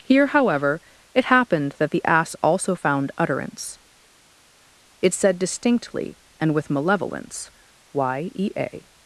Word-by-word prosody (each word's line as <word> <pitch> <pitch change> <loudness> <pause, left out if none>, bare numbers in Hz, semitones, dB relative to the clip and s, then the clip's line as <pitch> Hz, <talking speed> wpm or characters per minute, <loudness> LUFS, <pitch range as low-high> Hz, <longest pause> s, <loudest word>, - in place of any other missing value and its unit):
(Here, 275 +2 +6
however, 170 - +2 0.3
it 260 0 +3
happened 175 - +3
that 155 -1 0
the 175 - -1
ass 165 0 +3
also 180 +4 +2
found 140 -5 -1
utterance: 160 -4 -4 1.2
it 185 -1 +4
said 190 -2 +3
distinctly 235 +6 -2 0.2
and 155 -1 +2
with 155 -1 -2
malevolence, 170 +8 -2 0.4
Y 135 +5 -2
E 195 +2 -4
A) - - -7
170 Hz, 125 wpm, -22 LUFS, 145-205 Hz, 1.2 s, Here